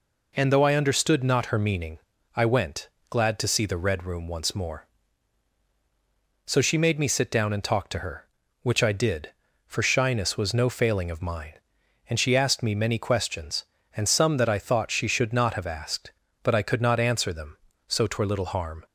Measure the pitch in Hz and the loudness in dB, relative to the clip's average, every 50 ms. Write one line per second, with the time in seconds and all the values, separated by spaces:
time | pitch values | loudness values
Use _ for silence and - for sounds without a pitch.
0 | _ _ _ _ _ _ _ - 139 135 135 139 143 143 143 147 147 139 127 - | _ _ _ _ _ _ _ 0 2 4 6 6 6 6 4 4 2 2 0 2
1 | - - 160 143 127 127 127 123 117 - - 110 104 104 101 90 82 80 80 - | 2 2 2 2 4 2 2 2 0 0 0 0 0 0 0 -2 -4 -8 -10 -14
2 | _ _ _ _ _ _ _ 120 117 117 120 127 95 73 69 - - - _ _ | _ _ _ _ _ _ _ 0 2 4 4 2 2 0 -6 -12 -12 -12 _ _
3 | _ _ - 120 110 110 107 - - 104 - - 107 92 95 85 87 98 95 90 | _ _ 0 0 2 2 0 -2 -2 -2 0 0 0 -2 -2 -2 0 0 0 0
4 | 87 92 87 85 85 82 85 82 82 - - 104 90 82 76 71 - _ _ _ | -4 -8 -8 -6 -6 -8 -8 -6 -6 -4 -4 -4 -6 -6 -8 -12 -16 _ _ _
5 | _ _ _ _ _ _ _ _ _ _ _ _ _ _ _ _ _ _ _ _ | _ _ _ _ _ _ _ _ _ _ _ _ _ _ _ _ _ _ _ _
6 | _ _ _ _ _ _ _ _ _ - - 143 127 - - 156 165 165 156 147 | _ _ _ _ _ _ _ _ _ 0 2 2 2 2 2 2 2 2 2 0
7 | 151 123 - - 127 - - 113 107 104 104 101 - - 117 101 - _ - - | 0 0 0 0 -2 0 0 0 0 0 -2 -4 0 0 -2 -2 -2 _ -8 -6
8 | - 82 69 - _ _ _ _ _ _ _ _ _ 123 117 - 123 110 104 95 | -6 -8 -10 -10 _ _ _ _ _ _ _ _ _ -2 2 2 2 2 2 2
9 | 123 110 87 76 78 - _ _ _ _ _ _ _ _ - - 110 - - 135 | 0 0 0 -2 -8 -14 _ _ _ _ _ _ _ _ -4 -2 0 2 2 2
10 | 127 - 110 110 90 - - - 107 98 107 117 123 127 - - 123 113 107 95 | 2 2 0 0 -2 -2 -2 -2 -2 0 2 2 0 0 2 0 2 2 2 0
11 | 87 85 82 78 90 85 85 82 78 78 - - _ _ _ _ _ _ _ _ | -2 -4 -6 -6 -6 -6 -6 -6 -10 -14 -16 -20 _ _ _ _ _ _ _ _
12 | _ - 120 - - 131 123 131 139 135 - - 123 110 104 104 110 117 117 110 | _ -4 -2 0 2 2 4 2 4 2 0 -2 0 -2 0 0 0 0 0 -2
13 | - - 127 117 - - - - 80 76 - - - _ _ _ _ _ _ - | 0 0 0 0 0 -4 -8 -10 -10 -8 -8 -8 -8 _ _ _ _ _ _ -4
14 | 104 - - - 160 160 156 127 120 110 107 98 - - 127 113 107 - - - | 0 0 2 4 4 2 4 2 2 2 2 -2 0 0 0 0 0 0 -4 -2
15 | - 107 - - 127 107 120 120 123 113 - - 87 87 80 78 78 - - - | -2 -2 0 0 0 0 2 0 0 0 0 -4 -6 -6 -8 -8 -6 -8 -8 -8
16 | _ - _ _ _ _ _ _ _ 131 113 107 101 - - 113 120 120 120 113 | _ -18 _ _ _ _ _ _ _ 2 2 2 2 0 -2 2 2 2 2 2
17 | 117 120 120 - - 101 85 80 76 76 - _ _ _ _ _ _ _ - - | 2 0 0 0 -2 -4 -4 -8 -10 -14 -16 _ _ _ _ _ _ _ 0 0
18 | 117 101 - - 110 98 104 98 92 - - 95 85 80 80 85 - _ | 0 0 0 -2 0 0 0 -2 -2 -4 -4 -4 -4 -6 -10 -12 -16 _